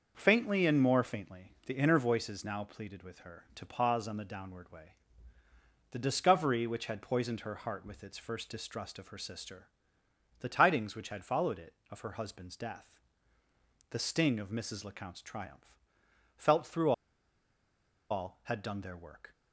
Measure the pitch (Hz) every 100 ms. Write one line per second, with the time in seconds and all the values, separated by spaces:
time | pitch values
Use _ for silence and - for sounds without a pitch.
0 | _ - - 226 214 196 170 147 131 127
1 | 120 104 92 92 95 - - 135 147 165
2 | 120 117 - 101 110 104 101 - 107 95
3 | 92 - 90 85 - - 90 - 120 120
4 | 107 104 98 101 95 90 90 82 78 _
5 | _ - - - _ - _ _ _ 123
6 | 131 - 175 185 151 117 117 117 - 107
7 | - 123 120 113 107 101 120 98 98 101
8 | 101 - - 113 - 113 - 110 95 -
9 | 95 101 - 90 - 92 - _ _ _
10 | _ _ _ _ 127 - 175 147 104 113
11 | - 104 - 135 175 90 80 _ _ 101
12 | 110 98 107 - 90 - 117 92 - _
13 | _ _ _ _ _ _ _ _ _ 120
14 | - - 160 113 95 113 110 104 101 -
15 | 95 90 - 110 87 69 _ _ _ _
16 | _ _ _ _ - 156 - 165 160 123
17 | _ _ _ _ _ _ _ _ _ _
18 | _ 101 90 _ - 113 104 101 92 87
19 | 82 - - _ _